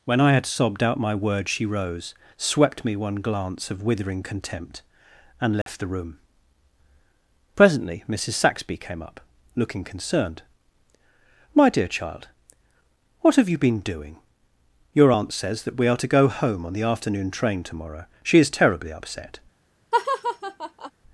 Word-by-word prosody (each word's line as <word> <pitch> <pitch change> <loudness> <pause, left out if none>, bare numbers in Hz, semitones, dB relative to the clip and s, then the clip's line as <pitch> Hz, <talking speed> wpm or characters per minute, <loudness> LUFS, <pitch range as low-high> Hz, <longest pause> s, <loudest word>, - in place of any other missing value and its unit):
When 120 +3 +2
I 140 0 +7
had 130 - +3
sobbed 110 -5 -1
out 120 +3 +1
my 105 -3 -1
word 100 -2 -2
she 115 - -1
rose, 95 -5 -6 0.2
swept 145 -2 +2
me 115 -4 -2
one 100 0 -5
glance 100 -3 -5
of 100 -2 -8
withering 100 -5 -3
contempt, 100 -1 -10 0.6
and 115 -4 0
left 105 - -6
the 100 - -6
room. 90 -3 -8 1.4
Presently 200 -1 +5
Missus - - -3
Saxby - - +1
came - - -11
up, - - -18 0.3
looking - - -3
concerned. - - -4 1.1
"My 295 -3 +8
dear - - 0
child, - - -7 0.9
what 320 -3 +5
have 270 -7 +6
you 170 -2 -1
been 120 -6 +2
doing? 80 -3 -9 0.7
Your 145 -3 +7
aunt 105 -5 +1
says 110 0 -4
that - - -8
we 120 -2 +3
are 120 - +3
to 130 - -3
go 135 +1 +6
home 100 -8 -3
on 85 - -9
the 105 +3 -4
afternoon 110 -4 -2
train 95 -4 -3
tomorrow. 80 0 -12 0.2
She 170 - +7
is 145 -2 +6
terribly - - +2
upset." - - -13
105 Hz, 150 wpm, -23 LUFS, 95-125 Hz, 1.4 s, My